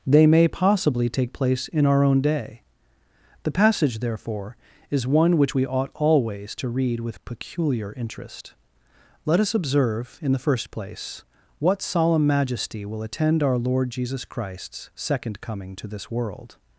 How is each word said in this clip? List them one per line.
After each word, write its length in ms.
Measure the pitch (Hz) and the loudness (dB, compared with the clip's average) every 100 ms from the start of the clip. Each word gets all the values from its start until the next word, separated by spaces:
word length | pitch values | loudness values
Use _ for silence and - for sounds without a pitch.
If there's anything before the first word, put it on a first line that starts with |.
They 200 | - 147 | 6 6
may 220 | 156 160 165 | 8 6 4
possibly 640 | - 185 208 151 120 120 | 2 2 2 0 0 -2
take 240 | - 127 | -2 -4
place 340 | - 127 131 - | -2 0 0 -2
in 180 | 156 | 0
our 180 | 143 139 | 2 4
own 180 | 139 135 | 4 4
day. 400 | 143 151 110 113 _ _ _ _ _ _ _ _ | 2 -2 -6 -16 _ _ _ _ _ _ _ _
The 80 | - | -4
passage 480 | 175 214 - 139 110 | 2 2 4 0 0
therefore 580 | 120 110 - 107 101 - _ _ _ | -4 -4 -6 -6 -8 -14 _ _ _
is 180 | 143 123 | -2 2
one 300 | 147 170 170 | 4 4 4
which 180 | 139 | 2
we 140 | 135 131 | 2 0
ought 240 | 131 135 | -2 -4
always 640 | - 151 156 117 101 104 - | -2 2 4 2 -6 -10 -8
to 140 | 127 | -4
read 320 | 123 127 117 | -2 0 -2
with 220 | 117 - | -4 -8
peculiar 680 | - 120 - - 156 120 101 117 | -12 -12 -10 -2 0 0 -4 -6
interest. 560 | 113 - 107 - - _ _ _ _ _ _ _ | -8 -8 -14 -16 -20 _ _ _ _ _ _ _
Let 140 | 147 175 | 0 2
us 140 | 214 | 2
observe, 640 | 220 151 143 123 110 123 - | 0 2 2 2 0 -8 -6
in 100 | 143 | -2
the 80 | 131 | 0
first 320 | - 127 - | 2 0 -2
place, 520 | 113 98 95 - - _ _ _ _ | -10 -10 -10 -14 -16 _ _ _ _
what 220 | 156 196 | 0 0
solemn 440 | - 175 165 165 | -2 2 4 4
majesty 600 | 147 143 131 120 - 107 | 4 2 0 -4 -6 -8
will 180 | 101 107 | -8 -8
attend 400 | 110 - 156 160 | -8 0 2 2
our 140 | 143 123 | 2 2
Lord 320 | 123 131 127 | 2 0 0
Jesus 340 | 127 123 131 | -2 -4 -6
Christ's 680 | - - 98 95 - - - | -8 -8 -8 -8 -14 -16 -18
second 460 | - - 139 117 104 | -12 -4 -2 -2 -8
coming 340 | - 104 95 | -8 -8 -8
to 120 | 95 104 | -10 -10
this 220 | 104 - | -10 -6
world. 460 | 117 113 90 120 - _ | -4 -4 -8 -16 -20 _